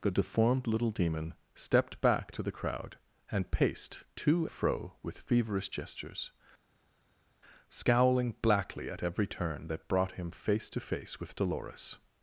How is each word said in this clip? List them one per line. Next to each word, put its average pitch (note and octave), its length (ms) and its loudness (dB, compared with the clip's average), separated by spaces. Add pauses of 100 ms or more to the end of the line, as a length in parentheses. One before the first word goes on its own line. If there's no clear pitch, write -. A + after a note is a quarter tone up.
The G2+ 100 2
deformed A2+ 560 2
little A2+ 260 2
demon D#2+ 420 0 (220)
stepped - 440 2
back - 320 2
to - 120 -4
the G2+ 100 -2
crowd, - 440 -6 (320)
and F#2+ 220 0
paced - 540 0 (100)
to E3 320 2
fro C#2+ 540 -2
with - 160 -6
feverish A2 520 0
gestures, - 600 -6 (1400)
scowling B2 680 4
blackly G2+ 560 2
at F2+ 120 -6
every F#2 240 2
turn D#2+ 420 -4
that D#2+ 200 -6
brought F#2 240 2
him F2 160 -6
face G#2+ 400 -2
to - 120 -4
face - 380 -6
with - 160 -10
Dolores. D2 600 -2 (260)